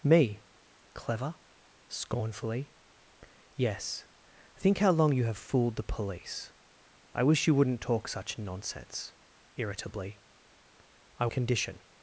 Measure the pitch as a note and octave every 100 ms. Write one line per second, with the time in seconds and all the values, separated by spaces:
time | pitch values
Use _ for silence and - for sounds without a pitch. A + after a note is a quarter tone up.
0 | C#3+ E3 A2+ G2+ - - _ _ - -
1 | - A2+ C3+ - - - _ _ _ -
2 | - - A2 G#2+ A2+ A#2 C#3+ _ _ _
3 | - _ - - - - A#2+ G2 - -
4 | - - - - - - F#3+ G3 G3+ D#3+
5 | D#3 C3 A#2 G#2+ - B2+ A#2+ A2 - -
6 | G2+ F2 - - - - _ _ - _
7 | _ - C3 D#3+ - C#3 B2+ B2 - A2+
8 | - - - - G#2 F#2 - - - -
9 | - - _ _ - - G#2+ G2 G2+ G2+
10 | F#2+ - _ - _ - _ - - -
11 | _ - A#2+ - A#2+ A#2 - - - _